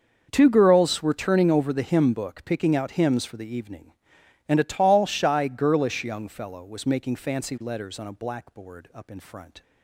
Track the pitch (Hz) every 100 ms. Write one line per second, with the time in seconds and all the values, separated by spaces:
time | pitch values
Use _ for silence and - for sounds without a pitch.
0 | _ _ _ - 277 226 190 180 170 -
1 | 156 147 - 185 175 151 139 139 123 170
2 | 139 110 95 - - 170 165 143 135 -
3 | 160 123 - 110 110 120 107 85 80 _
4 | _ _ _ _ - 151 151 - 190 202
5 | 202 - 156 147 143 123 143 156 131 -
6 | 117 107 104 - 101 92 92 107 135 131
7 | 127 120 - 135 - 127 117 117 98 90
8 | 104 98 117 120 - - 92 87 - -
9 | - 98 - 101 80 - _ _